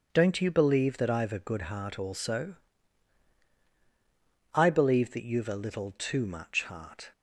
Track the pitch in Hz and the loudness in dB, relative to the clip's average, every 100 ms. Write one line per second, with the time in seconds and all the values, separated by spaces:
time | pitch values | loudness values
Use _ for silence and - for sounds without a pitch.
0 | _ - 180 175 185 165 147 135 135 - | _ 4 4 4 0 4 4 4 2 0
1 | 120 117 110 104 - 107 85 104 101 104 | -2 0 -2 -6 -6 -6 -6 -8 -8 -8
2 | 95 95 - 113 170 180 _ _ _ _ | -8 -6 -6 -4 -6 -14 _ _ _ _
3 | _ _ _ _ _ _ _ _ _ _ | _ _ _ _ _ _ _ _ _ _
4 | _ _ _ _ _ - 170 156 135 127 | _ _ _ _ _ 4 4 6 4 4
5 | 120 120 117 117 110 101 107 - 101 - | 2 -4 -4 -4 -2 -6 -6 -6 -8 -8
6 | - 139 107 82 80 - - 85 80 - | -4 -2 -2 -6 -8 -8 -8 -14 -16 -18
7 | - _ | -20 _